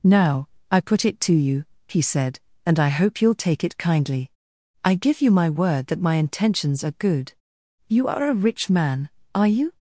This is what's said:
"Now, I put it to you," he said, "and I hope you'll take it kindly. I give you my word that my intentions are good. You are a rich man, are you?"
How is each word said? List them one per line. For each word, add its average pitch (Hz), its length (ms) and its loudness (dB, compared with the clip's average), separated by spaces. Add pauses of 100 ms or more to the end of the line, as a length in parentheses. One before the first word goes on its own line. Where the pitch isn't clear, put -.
"Now, 175 440 2 (240)
I 185 100 2
put - 240 -2
it - 160 -2
to 185 120 2
you," 139 320 0 (220)
he 170 140 -2
said, 135 380 -4 (260)
"and 160 140 2
I 147 100 2
hope 170 320 0
you'll 226 140 2
take - 280 -2
it 170 140 -6
kindly. 139 540 -2 (520)
I 185 120 2
give 269 260 -2
you 269 80 4
my 180 200 4
word 151 380 -2
that - 140 -4
my 165 140 0
intentions 156 680 -2
are 156 140 -4
good. 151 360 -4 (540)
You 240 200 0
are 285 240 -2
a 277 40 0
rich 214 360 -2
man, 147 400 2 (260)
are 208 120 4
you?" 262 260 0 (200)